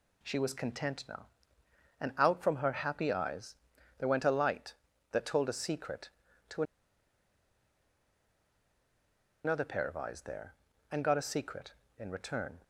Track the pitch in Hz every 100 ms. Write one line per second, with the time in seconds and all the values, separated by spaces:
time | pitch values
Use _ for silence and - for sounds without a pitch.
0 | _ _ - 139 135 131 123 117 143 135
1 | - - - _ _ _ _ _ _ _
2 | 139 131 147 180 185 143 135 127 147 -
3 | 151 95 73 80 - - _ _ - -
4 | 131 135 143 135 143 - - - _ _
5 | _ - - 151 131 117 - 151 - -
6 | - _ _ _ _ - 156 _ _ _
7 | _ _ _ _ _ _ _ _ _ _
8 | _ _ _ _ _ _ _ _ _ _
9 | _ _ _ _ 156 160 143 95 71 85
10 | 58 60 - 53 55 - _ _ _ 151
11 | 147 143 - 151 - - - - _ -
12 | 104 92 - 131 82 85